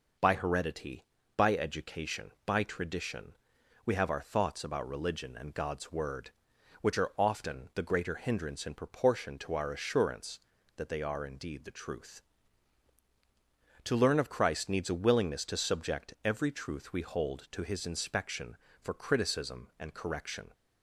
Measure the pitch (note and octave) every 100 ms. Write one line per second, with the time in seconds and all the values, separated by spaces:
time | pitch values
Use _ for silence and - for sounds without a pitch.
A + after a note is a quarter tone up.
0 | _ _ F#2+ F#2+ F#2 F2+ D#2+ - D2 B1+
1 | _ _ _ - G#2+ F#2 D#2 D#2 - -
2 | D#2 - G1+ _ - G2+ G#2+ - F2 F2
3 | - A#1+ G1+ - _ _ _ _ - F#2+
4 | F#2 D2 - A2 F#2 - D#2 C#2+ B1 C#2+
5 | E2+ D#2+ B1+ A#1+ D2 D#2+ D2 D2 - D#2+
6 | D2 C2 - _ _ _ _ - G#2+ G2+
7 | F2+ - G#2 G#2+ - C2+ C2 - F2 F2+
8 | F2 D2+ - G#2+ D#2+ C#2+ - D#2+ E2 -
9 | B2+ A#2 - C#2 - D#2 D2 D2 - C#3+
10 | E2+ A#1+ - - _ _ _ - D#2+ D#2
11 | D2 D2 C#2+ C#2 F2 C#2+ - - - B1+
12 | - - _ _ _ _ _ _ _ _
13 | _ _ _ _ _ _ _ - - A#2+
14 | B2+ D3 C3+ - F#2 D#2 - F#2+ F2+ F2
15 | G#2+ A#2+ F2+ C#2 - F2 - E2+ E2 D2
16 | - - G#2+ G#2+ D3 - - C#2+ - F#2
17 | D#2 F2 D2 C2+ - - E2+ G2 F2+ D#2+
18 | - G2+ - - B1 - _ - - -
19 | - C3+ G2+ - C#2 B1+ A#1+ _ D#2+ -
20 | E2+ D2 - - - _ _ _